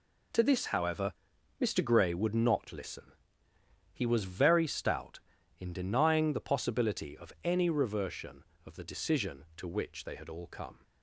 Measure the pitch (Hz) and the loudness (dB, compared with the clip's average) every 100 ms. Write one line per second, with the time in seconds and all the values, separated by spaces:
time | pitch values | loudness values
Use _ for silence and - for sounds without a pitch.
0 | _ _ _ - 233 269 - 98 87 87 | _ _ _ 2 4 2 2 0 0 0
1 | 98 - _ _ _ _ 254 - 123 117 | -4 -4 _ _ _ _ 0 0 4 6
2 | 90 87 107 113 117 107 - 78 - - | 6 2 0 2 2 2 -2 -12 -10 -14
3 | - _ _ _ _ _ _ _ _ - | -16 _ _ _ _ _ _ _ _ -4
4 | 120 117 95 92 147 170 165 - - 71 | 0 2 0 2 4 6 2 -2 -2 -2
5 | - - _ _ _ _ 92 87 92 120 | -6 -18 _ _ _ _ -6 -4 0 2
6 | 160 156 156 143 - 139 - 117 110 - | 2 2 0 -2 -2 0 0 0 0 -2
7 | 73 73 85 - 170 180 175 151 120 104 | -8 -10 -16 -6 -2 0 2 2 0 0
8 | 95 - 76 - - _ - - 85 98 | -2 -4 -12 -14 -20 _ -16 -12 -10 -8
9 | - 151 101 69 73 - 87 98 85 - | -2 -2 -2 -8 -18 -10 -4 -4 -4 -8
10 | - 71 78 80 87 - 71 - _ _ | -10 -10 -10 -10 -10 -10 -10 -12 _ _